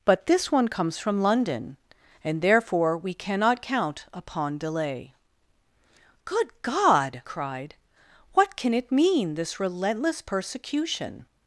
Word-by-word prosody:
But 195 -2 +4
this 350 +1 +3
one 265 -5 +4
comes 175 -7 -3
from 205 -2 -1
London, 195 - 0 0.5
and 160 0 -3
therefore 180 -5 +4
we 185 +2 -6
cannot 215 +7 +1
count 235 - -3
upon 155 -5 -6
delay." 150 -5 -5 1.1
"Good 450 +1 -1
God!" 135 - +3
cried. 140 -1 -8 0.6
"What 390 +1 +4
can 245 -2 0
it 245 +1 -2
mean, 275 - +3
this 165 +3 -5
relentless 210 - -2
persecution?" 260 +11 -4
195 Hz, 120 wpm, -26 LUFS, 160-250 Hz, 1.1 s, But